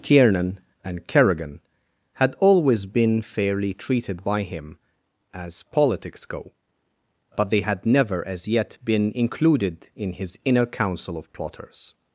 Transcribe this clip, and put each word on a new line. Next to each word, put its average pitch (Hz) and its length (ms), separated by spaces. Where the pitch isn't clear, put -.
Tiernan 101 580
and 90 220
Kerrigan 80 540
had 131 260
always 151 460
been 113 360
fairly 101 520
treated 101 500
by 104 200
him 80 340
as 90 300
politics 107 640
go; - 260
but 101 140
they 107 100
had 98 260
never 113 400
as 92 220
yet 110 360
been 107 300
included 117 840
in 98 160
his 90 320
inner 123 220
council 92 520
of - 140
plotters. - 600